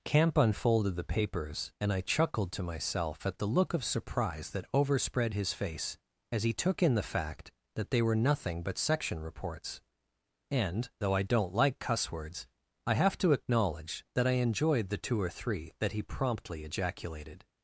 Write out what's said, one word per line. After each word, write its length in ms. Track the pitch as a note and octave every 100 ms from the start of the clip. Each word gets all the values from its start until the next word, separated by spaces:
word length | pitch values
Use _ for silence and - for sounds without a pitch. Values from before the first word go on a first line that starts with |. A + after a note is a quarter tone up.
Camp 320 | - D3+ E3
unfolded 600 | D3+ A#2 G2+ A#2+ A2+ G2+
the 80 | F2
papers, 680 | E2+ - G#2 F#2 D#2 - - _
and 140 | G#2
I 80 | F#2+
chuckled 500 | - - D#3+ - F#2
to 100 | -
myself 640 | F2 D#2+ - F#2+ E2 -
at 120 | F#2+ -
the 100 | G#2
look 260 | C#3+ F#3
of 100 | D#3
surprise 680 | - A2+ - - G#2 D#2+ E2
that 160 | G2 -
overspread 600 | C3+ C#3 C#3 - - A#2
his 200 | G#2 G2
face 460 | - F#2+ D#2 - - _ _ _
as 120 | A#2
he 100 | A2+
took 280 | - F#3 -
in 120 | E3+
the 80 | A2+
fact 500 | - F2+ D#2 D2+ - _ _ -
that 140 | G2+
they 120 | A#2+
were 140 | A2+ A2
nothing 460 | B2 D3 - E2+
but 160 | F2 -
section 420 | - D#3 - E2
reports. 640 | D#2+ - F2+ D#2 - - _ _ _ _ _ _ _
And, 400 | C#3 F#2 F#2+ B2 _
though 140 | G2+
I 80 | F#2+
don't 320 | G2 A#2+ F#2
like 260 | F#2+ C#3 -
cuss 300 | - A#2 -
words, 380 | E2 D#2 - - _ _ _ -
I 80 |
have 240 | A2 F#3+ -
to 160 | F3+
acknowledge 720 | C#3 - A#2 G2 D#2 D#2+ - _
that 120 | - B2
I 160 | B2+
enjoyed 460 | A#2+ G#2+ D#3+ C3+ G2
the 100 | G2+
two 220 | - A2
or 100 | F2+
three 440 | - - F#2+ D#2 -
that 120 | G#2
he 100 | G#2
promptly 640 | - - C3 A2 - D#2+
ejaculated. 800 | D#2 - F2+ - F2 D#2 D2+ D#2+ - _